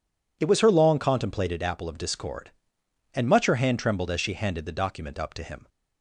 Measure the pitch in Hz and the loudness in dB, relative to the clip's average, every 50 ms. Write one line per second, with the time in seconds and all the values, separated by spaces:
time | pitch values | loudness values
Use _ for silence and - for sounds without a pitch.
0 | _ _ _ _ _ _ _ _ 156 156 202 - 220 226 196 160 156 160 156 135 | _ _ _ _ _ _ _ _ 0 2 2 6 6 6 6 8 6 6 4 4
1 | - 139 135 123 - 101 - - 95 87 87 80 87 87 87 - 87 82 78 78 | 2 0 0 2 -2 -4 -2 -2 -2 -2 -2 -2 -4 -4 -4 -4 -8 -10 -8 -6
2 | 87 82 - - - 82 60 - - - _ _ _ _ _ _ _ _ _ _ | -6 -6 -6 -8 -8 -10 -10 -10 -14 -18 _ _ _ _ _ _ _ _ _ _
3 | _ _ _ 135 120 120 196 233 - - 160 117 135 131 123 113 - 120 104 90 | _ _ _ -4 2 4 4 4 4 2 0 2 2 0 0 0 -2 -2 -2 -2
4 | 90 82 87 85 - - 92 - 110 101 87 82 78 87 80 87 95 95 _ - | -2 -4 -4 -4 -4 -6 -6 -6 -6 -4 -4 -6 -8 -8 -6 -4 -4 -4 _ -10
5 | 80 73 71 - 78 - - - 71 - 73 - - _ _ _ _ _ _ _ | -12 -10 -8 -10 -10 -10 -10 -14 -12 -12 -14 -16 -16 _ _ _ _ _ _ _